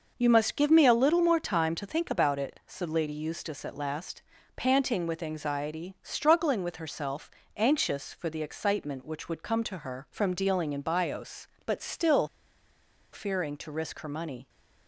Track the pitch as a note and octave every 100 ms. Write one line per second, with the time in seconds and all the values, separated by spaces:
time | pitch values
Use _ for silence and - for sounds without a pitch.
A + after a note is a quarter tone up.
0 | _ _ A#3+ A#3 G#3+ - C#4+ D#4+ C#4 A#3
1 | C4+ E4+ E4+ E4 - F3+ D#3+ E3 G3+ D#4+
2 | E4+ G3 D3 C#3 C#3 - _ - E3+ D#3+
3 | D3+ D3+ D#3 E3 - C#3+ C#3 - C#3+ D3
4 | - - _ - _ - B3+ C4+ C4 F#3+
5 | E3+ D#3+ D#3 D#3 D3+ C#3+ D3 D#3+ F3 -
6 | - - D4+ E4 D#4+ A3+ F3 - D#3+ -
7 | C#3 C#3+ - - _ - A3+ D4 - C#3
8 | - - E3 D#3 D3+ - G3+ G#3 D3 C3+
9 | C3+ D#3 - E3 - A3+ A3 F3 C#3 B2+
10 | - - G3 F3+ F#3+ F#3 D#3 C#3+ C#3 F3
11 | E3+ A2 - - - _ - G#3+ - -
12 | E4 C4 D3 _ _ _ _ _ _ _
13 | _ - G3+ F#3+ D3+ C#3+ - D3+ D#3+ -
14 | D3+ D3+ E3 B2 - _ _ _